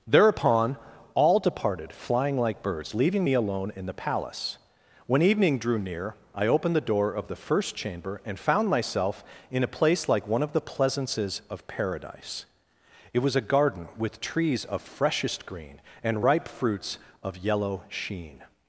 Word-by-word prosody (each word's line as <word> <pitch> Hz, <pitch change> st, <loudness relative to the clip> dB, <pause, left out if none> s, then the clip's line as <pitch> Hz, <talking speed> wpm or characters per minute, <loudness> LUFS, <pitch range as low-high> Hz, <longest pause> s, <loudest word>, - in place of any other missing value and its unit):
"Thereupon 115 Hz, -, +6 dB, 0.4 s
all -, -, +6 dB
departed, -, -, -2 dB
flying 135 Hz, +3 st, 0 dB
like 115 Hz, -4 st, 0 dB
birds, 90 Hz, -2 st, -4 dB
leaving 180 Hz, -, +3 dB
me 135 Hz, -, +3 dB
alone 100 Hz, -4 st, 0 dB
in 95 Hz, -1 st, -9 dB
the 95 Hz, -, -5 dB
palace. -, -, -4 dB, 0.5 s
When 135 Hz, +4 st, +4 dB
evening 185 Hz, -7 st, +5 dB
drew 115 Hz, 0 st, 0 dB
near, 95 Hz, +2 st, -6 dB, 0.2 s
I 100 Hz, +1 st, 0 dB
opened 165 Hz, +6 st, +3 dB
the 155 Hz, -, +4 dB
door 105 Hz, -3 st, +1 dB
of -, -, -5 dB
the -, -, -6 dB
first -, -, -1 dB
chamber 95 Hz, +3 st, -6 dB
and 100 Hz, -3 st, -7 dB
found -, -, +3 dB
myself -, -, 0 dB, 0.3 s
in 130 Hz, 0 st, +1 dB
a 125 Hz, -, -2 dB
place 160 Hz, +3 st, +3 dB
like -, -, +2 dB
one 115 Hz, +6 st, +2 dB
of 150 Hz, 0 st, -4 dB
the 160 Hz, -, +2 dB
pleasances 135 Hz, -9 st, -1 dB
of -, -, -10 dB
Paradise. -, -, -6 dB, 0.7 s
It 125 Hz, -, +2 dB
was 135 Hz, +1 st, +1 dB
a 135 Hz, -, +4 dB
garden 140 Hz, -, +2 dB
with 110 Hz, 0 st, -4 dB
trees 155 Hz, -6 st, 0 dB
of -, -, -5 dB
freshest -, -, -1 dB
green 75 Hz, -6 st, -13 dB, 0.2 s
and 115 Hz, -2 st, +1 dB
ripe 155 Hz, +4 st, +4 dB
fruits 105 Hz, -6 st, -3 dB, 0.2 s
of 95 Hz, -1 st, -6 dB
yellow 100 Hz, -1 st, -1 dB
sheen. 80 Hz, -9 st, -7 dB
115 Hz, 165 wpm, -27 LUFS, 100-140 Hz, 0.7 s, Thereupon